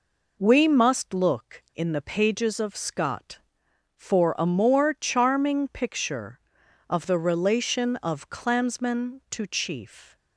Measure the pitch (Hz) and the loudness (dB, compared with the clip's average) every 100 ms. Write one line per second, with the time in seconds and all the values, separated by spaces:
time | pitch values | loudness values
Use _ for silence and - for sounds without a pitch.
0 | _ _ _ _ 196 269 311 277 233 262 | _ _ _ _ 4 6 6 6 4 2
1 | - 185 180 120 _ - _ - 170 151 | -4 0 0 0 _ -20 _ -6 -2 -2
2 | - 202 214 202 226 208 214 - - - | -4 0 0 2 -4 -2 -6 -6 -8 -4
3 | 151 120 _ - _ _ _ _ _ _ | -4 -4 _ -20 _ _ _ _ _ _
4 | - 190 170 - 170 180 226 269 302 302 | 0 2 2 2 0 2 4 4 2 -2
5 | - 254 247 277 285 285 277 - 254 - | -2 0 2 2 0 0 -4 -6 -6 -6
6 | - 135 101 120 _ _ _ _ _ 170 | -6 -6 -8 -16 _ _ _ _ _ -4
7 | - 180 170 170 185 240 233 - 247 247 | 0 0 0 0 0 0 -2 -2 -2 -2
8 | 165 147 - - 240 240 247 - 247 240 | -4 -6 -10 -8 -2 -2 -2 -4 -4 -4
9 | 247 269 _ - 208 - - 135 95 - | -6 -10 _ -10 -6 -6 -6 -8 -12 -20
10 | - _ _ | -20 _ _